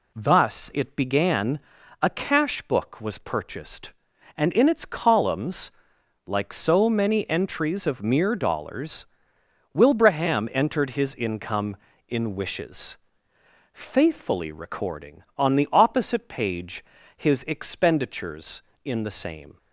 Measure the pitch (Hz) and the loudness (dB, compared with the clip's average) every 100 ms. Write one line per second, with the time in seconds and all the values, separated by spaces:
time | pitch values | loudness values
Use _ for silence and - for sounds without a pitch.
0 | _ 113 113 175 117 - - 147 135 - | _ -4 4 6 4 -2 -6 -4 -4 -2
1 | 131 139 180 120 107 147 _ _ - - | 0 2 2 2 0 -2 _ _ -20 -2
2 | - - - 285 294 - - 117 - - | -2 -2 0 2 2 -6 -2 -2 -2 -10
3 | 107 - - 117 - - 78 - - _ | -10 -10 -6 -6 -6 -12 -12 -12 -14 _
4 | _ _ - - 156 196 285 320 - - | _ _ -20 -2 0 4 4 2 -6 0
5 | 233 220 101 85 127 - - _ _ _ | 2 4 2 -2 -4 -6 -10 _ _ _
6 | _ _ - 98 - - - 175 226 214 | _ _ -4 -4 -4 -4 2 4 4 2
7 | 202 220 - 165 190 - 156 196 165 127 | 2 0 0 -2 -2 -2 -4 -2 -4 -2
8 | 104 135 196 220 113 78 76 110 156 - | 0 2 2 0 -2 -2 -6 -10 -8 -10
9 | - _ _ _ _ _ _ 147 254 233 | -10 _ _ _ _ _ _ 4 4 6
10 | 220 156 170 123 113 131 151 156 135 131 | 4 4 0 0 -2 0 0 0 -2 0
11 | 139 - 113 107 - 107 104 98 _ _ | -4 -2 -4 -4 -4 -2 -2 -8 _ _
12 | _ 120 113 95 95 - - 76 - - | _ -4 -2 -4 -6 -6 -10 -8 -8 -10
13 | _ _ _ _ _ _ _ - - 262 | _ _ _ _ _ _ _ -20 0 4
14 | 320 - - 95 80 78 82 - 98 76 | 4 2 -4 -4 -4 -8 -12 -6 -6 -6
15 | 73 73 _ - 135 139 143 151 226 262 | -14 -20 _ -2 2 2 4 6 6 4
16 | - 226 _ - 104 87 87 - _ _ | -2 -4 _ -4 -4 -4 -8 -14 _ _
17 | - _ 156 135 - 156 - - 175 160 | -20 _ 0 0 -2 -8 -8 0 2 2
18 | 127 - 87 78 - - _ _ 147 117 | -2 -6 -10 -10 -12 -14 _ _ -6 -4
19 | 107 - 87 78 71 - _ | -4 -6 -8 -10 -16 -20 _